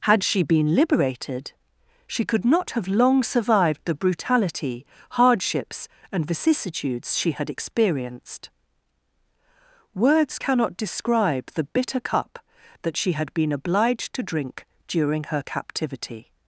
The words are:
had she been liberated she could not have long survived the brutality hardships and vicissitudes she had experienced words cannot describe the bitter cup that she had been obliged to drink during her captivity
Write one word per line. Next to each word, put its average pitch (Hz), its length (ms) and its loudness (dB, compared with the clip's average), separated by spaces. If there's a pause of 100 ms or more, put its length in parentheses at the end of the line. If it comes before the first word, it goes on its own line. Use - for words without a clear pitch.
had 208 220 4
she - 180 0
been 156 320 4
liberated 143 800 0 (540)
she - 180 -2
could 202 180 0
not 302 280 2
have 190 160 -4
long 247 360 4
survived 202 640 2
the 165 100 0
brutality 175 880 0 (260)
hardships - 760 0 (240)
and 175 140 0
vicissitudes 151 920 -2
she 165 140 0
had 147 180 -4
experienced 135 1000 -2 (1400)
words 285 460 2
cannot 240 400 0
describe 202 760 -2
the 151 120 -2
bitter 254 360 -2
cup - 380 -4 (440)
that 165 140 -4
she 185 160 -2
had 147 220 -4
been 156 180 2
obliged 202 600 -2
to 254 80 -4
drink 151 420 -6 (220)
during 151 380 0
her 147 180 -4
captivity - 920 -8 (140)